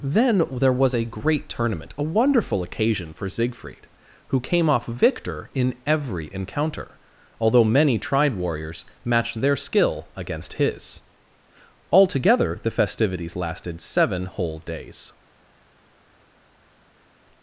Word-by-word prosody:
Then 195 - +3
there 130 0 +3
was 130 0 +2
a 115 -1 0
great 150 +6 -1
tournament, 115 -9 -3
a 145 - -3
wonderful 220 - +2
occasion 90 -3 -2
for 100 +4 -6
Siegfried, 115 - -4 0.4
who 135 - +1
came 165 +5 +1
off 130 -5 +2
victor 120 - 0
in 125 -2 -1
every 130 - -1
encounter, 145 +12 -5 0.4
although 115 +1 +5
many 125 +2 +4
tried 140 -2 +1
warriors 80 -3 -4 0.2
matched 115 -1 0
their 140 +1 +3
skill - - +1
against - - -6
his. - - -2 0.9
Altogether 180 -8 +5
the - - 0
festivities 90 -6 -1
lasted 85 -1 -6
seven 90 0 +1
whole 90 -4 -5
days. 80 0 -7
120 Hz, 115 wpm, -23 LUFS, 90-140 Hz, 0.9 s, although